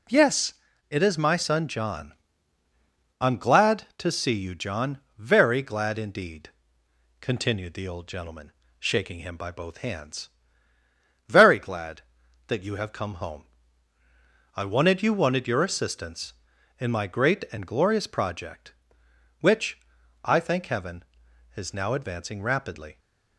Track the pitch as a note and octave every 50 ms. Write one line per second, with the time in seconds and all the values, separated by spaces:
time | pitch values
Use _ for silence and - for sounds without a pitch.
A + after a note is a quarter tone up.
0 | _ _ A3+ C#4+ D4+ B3 - - - - - _ _ _ _ _ _ _ D3 D3
1 | F3+ G#3 E3+ D3+ D3+ D3+ E3+ E3+ - - D3+ D#3+ E3 C#3+ - A#2 A2 G#2+ F#2 D2
2 | D2 D2 - _ _ _ _ _ _ _ _ _ _ _ _ _ _ _ _ _
3 | _ _ _ _ B2 C3 B2+ G#2+ - A#2 C#3 F3+ G#3+ G#3+ A3 G3 - _ _ -
4 | - C3 A#2 - - C3+ A#2 G#2 F#2 F#2 F#2 E2 - G2+ G2 A2 B2+ C#3+ C#3 -
5 | _ _ _ - G#2+ A#2+ G3+ A3 D#3 A#2 A#2 C3+ C3+ - G#2+ G#2+ G#2+ G#2+ A2 A2
6 | G#2+ G#2 G2 G2+ F2+ E2+ D#2+ D#2 - - _ _ _ _ _ _ _ _ _ _
7 | _ _ _ _ - - B2 A2 - B2+ A#2 G2 F#2 F2 E2 F#2+ F#2+ F#2 F2 F2
8 | E2+ - - F#2 F2 E2+ D#2+ D#2+ D2 - _ _ _ _ _ _ - - - A2
9 | F#2 - F2 E2+ E2 F2 F2 E2 F2 F2 F2 - E2+ E2+ - - - B2 G2 D#2
10 | D2 D2+ - - - - _ _ _ _ _ _ _ _ _ _ _ _ _ _
11 | _ _ _ _ _ - A2 F3+ A3 G3+ C#3+ G2 - - F#2 E2+ E2 D#2+ D#2+ -
12 | _ _ _ _ _ _ _ _ _ - B2+ G#2 F2+ G2+ G2+ F#2+ G#2+ G#2+ - -
13 | A2 G2+ G2+ E2+ F#2+ E2+ D#2 C#2+ - _ _ _ _ _ _ _ _ _ _ _
14 | _ _ _ _ _ _ _ _ _ _ _ - G2+ G2+ G2 B2+ D3+ F#3 F#3+ F#3
15 | G#3+ A3 G#3+ G3 E3 C3 B2+ C3 A2+ A#2 A#2+ C3 F3 F#3+ - - A#2+ G2+ - -
16 | F2 E2 E2 - - - - _ _ _ _ _ _ _ _ _ B2+ A#2+ A#2+ G#2+
17 | G#2 F#2+ - A#2+ B2+ D3+ G3+ G#3 - - - A2 F#2+ - G#2 B2 E3+ G#3 A3 G#3+
18 | - - - - G#2 F#2 F2 - F2 D#2+ D#2+ _ _ - _ _ _ _ _ _
19 | _ _ _ _ _ _ _ _ - E3+ A3 - - - - _ _ _ _ _
20 | _ _ _ _ - - C3+ E3+ E3 - E3+ F3+ F3+ - A#2+ G#2 F2 F2+ F2 E2+
21 | - _ _ _ - _ _ _ - _ _ A2+ F#2 - - G2 F#2+ G#2 B2+ C#3
22 | B2+ F#2+ F2 F2 F2 - A2 G2+ G2 A#2 C3 C#3 - A2+ F2 - D#2 D#2 - _
23 | _ _ _ _ _ _ _